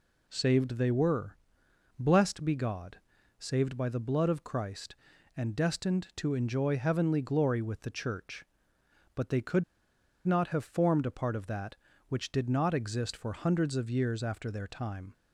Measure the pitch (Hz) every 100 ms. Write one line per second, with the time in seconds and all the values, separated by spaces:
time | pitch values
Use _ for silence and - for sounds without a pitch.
0 | _ _ _ - 131 131 131 120 127 123
1 | 165 139 98 - _ _ _ _ _ -
2 | 127 185 196 - 156 143 123 95 87 -
3 | _ _ _ _ - 131 135 127 127 120
4 | 113 143 165 160 - 127 101 95 - -
5 | _ _ _ - 113 110 165 - 190 185
6 | - - 147 135 120 131 139 143 143 165
7 | 165 156 127 143 143 120 110 107 117 -
8 | 127 95 - - - _ _ _ _ _
9 | _ - 120 131 - 185 175 _ _ _
10 | _ _ 185 175 175 160 - - 170 156
11 | 127 - 127 113 95 104 101 - _ _
12 | _ 127 - 135 120 131 165 156 110 113
13 | 117 - 117 101 170 170 156 131 117 123
14 | 123 113 117 113 117 104 98 - 117 98
15 | 95 - _